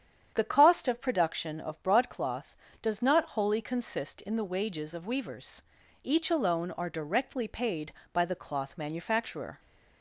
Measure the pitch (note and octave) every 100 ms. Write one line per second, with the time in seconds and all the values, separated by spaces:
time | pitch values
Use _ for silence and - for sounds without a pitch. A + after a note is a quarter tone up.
0 | _ _ _ - G#3+ - D#4 F4 - A#3
1 | - G3 D#3+ - E3 D#3 - D#3 F#3 G#3+
2 | A#3+ - C#3 B2 - - - - A3 G#3
3 | B3 D#4 E4 - G#3 A3 A3+ B3 - -
4 | D3 - - A3+ G3 F#3 G#3+ D#3+ - E3+
5 | F3+ C4 G3 A#2 - - _ _ _ _
6 | A3+ D#4+ - D#4+ G3+ E3+ F3 - F3 D#3+
7 | D3+ G3+ - C4 A3 - A#3 E3 D#3 -
8 | - F3 F3 F3+ - C#3+ C3+ - D3+ D#3+
9 | - A3+ A3+ D#3 G#2+ - _ _ _ _